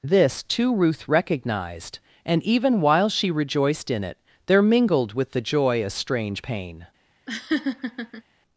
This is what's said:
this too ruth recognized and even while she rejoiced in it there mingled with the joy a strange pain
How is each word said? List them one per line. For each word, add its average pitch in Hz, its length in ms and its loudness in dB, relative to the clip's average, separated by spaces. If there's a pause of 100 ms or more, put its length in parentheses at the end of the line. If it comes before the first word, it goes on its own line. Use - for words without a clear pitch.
this 156 380 4
too 247 340 0
ruth 170 320 0
recognized 117 920 -2 (260)
and 170 160 0
even 233 400 2
while 156 260 4
she 208 220 -2
rejoiced 151 640 -2
in 107 120 -2
it 90 140 -8 (300)
there 196 160 6
mingled 202 500 2
with 131 200 -4
the 127 80 0
joy 123 440 0
a 98 60 -4
strange 107 520 -4
pain 87 460 -10 (1700)